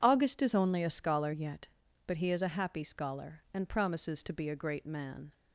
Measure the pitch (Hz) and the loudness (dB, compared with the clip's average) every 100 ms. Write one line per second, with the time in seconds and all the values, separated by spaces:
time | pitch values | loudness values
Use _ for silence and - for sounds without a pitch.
0 | 240 269 269 - 262 202 185 180 170 - | 6 6 4 4 4 4 4 2 0 0
1 | 165 151 151 151 151 147 - _ _ _ | 2 2 0 -2 -6 -8 -16 _ _ _
2 | - 170 180 175 185 165 185 160 147 - | -6 -2 0 0 0 -2 -4 -4 -8 -4
3 | 143 139 143 156 _ 196 190 220 196 165 | -4 -4 -10 -14 _ -6 -2 0 0 0
4 | - 151 - 160 151 147 160 147 147 151 | -2 -4 -4 -4 -4 -4 -4 -4 -6 -6
5 | 139 135 147 _ _ | -6 -10 -14 _ _